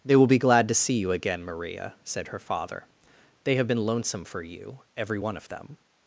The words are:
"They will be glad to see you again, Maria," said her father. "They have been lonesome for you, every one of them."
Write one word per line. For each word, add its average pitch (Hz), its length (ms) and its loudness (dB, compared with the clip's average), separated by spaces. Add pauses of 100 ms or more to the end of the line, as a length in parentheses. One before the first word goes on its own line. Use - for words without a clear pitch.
"They 139 120 4
will 135 120 10
be 127 120 6
glad 120 280 4
to 117 60 0
see - 220 0
you 95 160 0
again, 90 320 -2
Maria," 87 500 -10 (100)
said - 260 -10
her - 100 -10
father. - 480 -8 (560)
"They 135 120 2
have 127 120 0
been 120 180 0
lonesome 110 400 -4
for - 160 -12
you, 90 400 -16 (160)
every 107 220 -4
one 101 200 -6
of - 120 -16
them." 110 300 -16 (300)